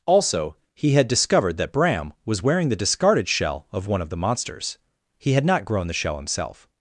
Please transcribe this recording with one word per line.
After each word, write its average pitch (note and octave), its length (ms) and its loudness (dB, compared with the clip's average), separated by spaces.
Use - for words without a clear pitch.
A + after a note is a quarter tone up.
Also G2 500 2
he C#3+ 180 2
had C#3 140 6
discovered A2 500 2
that F2 180 -4
Bram A#2 400 0
was G#2 180 -2
wearing D#3+ 260 0
the A2 80 0
discarded A#2+ 520 2
shell D2+ 440 -4
of G2 140 -4
one G2 140 0
of E2 100 -8
the E2+ 60 -6
monsters: - 640 -4
he C#3 140 -2
had C#3 120 2
not E3 200 2
grown F#2+ 220 -2
the E2 60 -4
shell D#2 240 -4
himself. C#2+ 520 -8